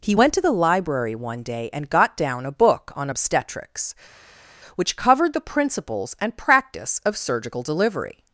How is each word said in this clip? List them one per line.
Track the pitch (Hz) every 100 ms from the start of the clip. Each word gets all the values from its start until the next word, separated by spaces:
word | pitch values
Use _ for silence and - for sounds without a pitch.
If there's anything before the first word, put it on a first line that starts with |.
He | -
went | 202 269
to | 339
the | 349
library | 202 165 185 165 135 117
one | 113 120 120
day | 120 117 117
and | 143 147
got | 160 226
down | - 147 123
a | 131
book | 143 226 - - -
on | 139
obstetrics, | 131 - 147 - - - - - - - - - - - - -
which | - 175 -
covered | 247 262 339
the | 294
principles | - 294 285 - - 107 95 -
and | 220 -
practice | - 269 - - - - 208
of | 208
surgical | - 120 113 123
delivery. | 127 156 220 175 62 - _